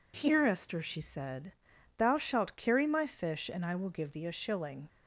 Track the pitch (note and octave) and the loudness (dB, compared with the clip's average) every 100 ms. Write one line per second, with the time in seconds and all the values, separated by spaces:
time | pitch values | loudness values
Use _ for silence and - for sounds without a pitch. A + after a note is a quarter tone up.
0 | _ - D4 D4+ C#4 F#3 - E3+ D#3 D#3+ | _ 0 4 6 6 2 -2 -6 -4 -6
1 | - D3+ C3+ C3 E3+ _ _ - _ - | -6 -8 -6 -8 -10 _ _ -20 _ 2
2 | A3+ D4 - B3 G3 - - B3 D4+ D#4 | 4 4 2 0 0 -2 2 4 4 2
3 | D4+ - E3+ D#3 - - F3 F3+ F#3+ E3+ | 0 -2 -4 -4 -6 -6 -4 -4 -4 -4
4 | D3+ D3+ E3+ E3+ - G3+ D3 C3+ D3 _ | -6 -4 -6 -6 -4 -4 -4 -8 -14 _